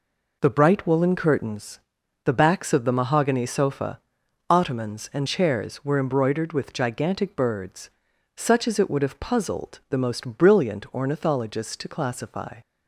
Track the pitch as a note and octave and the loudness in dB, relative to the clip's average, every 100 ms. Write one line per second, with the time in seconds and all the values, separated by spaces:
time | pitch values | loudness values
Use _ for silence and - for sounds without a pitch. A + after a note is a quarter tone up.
0 | _ _ _ _ C#3+ C3 D3+ G#3 - E3 | _ _ _ _ 0 6 4 4 2 2
1 | F3 F3+ E3 C3+ A2 G#2+ - - _ _ | 2 2 2 0 -2 -8 -12 -20 _ _
2 | _ _ - A#2+ D#3 F#3+ - D3+ A#2+ B2+ | _ _ -2 4 4 2 0 0 2 0
3 | B2+ D3+ C#3 C3 A#2+ - C#3 - G#2 - | 2 2 2 -2 -2 -2 -2 -2 -8 -8
4 | _ _ _ _ _ F3 F3 A#2+ A2 G#2+ | _ _ _ _ _ 2 2 -4 -6 -10
5 | - C#3 C#3 - F3 A#2+ G2+ - C#3+ C#3+ | -8 -6 -4 0 2 0 -4 -8 -2 -2
6 | C3 C3+ C3 D3+ D#3+ D#3 - - A#2+ A2+ | 0 2 2 0 -2 -4 -4 -4 -4 0
7 | D#3 F#3+ F#3+ - B2 G#2 F#2+ - - _ | -2 -2 -4 -2 -2 -2 -8 -14 -20 _
8 | _ _ _ - - A#3 A#3+ G#3+ - C#3 | _ _ _ -8 2 2 2 0 0 0
9 | C#3 - - A#3+ F3 E2 D2 - _ C3 | -2 -4 -4 -2 -2 -6 -8 -16 _ -2
10 | B2 A#2 B2+ A2 F3+ G#3+ A#2+ G2+ - B2 | -2 -4 -10 4 6 6 4 -4 -8 -4
11 | C3 D#3 E3 C3+ A2+ G#2+ A2 - - - | -4 -2 0 0 -2 -6 -8 -10 -10 -4
12 | C3 - A2+ G2+ - A2+ _ _ | -4 -4 -10 -10 -10 -14 _ _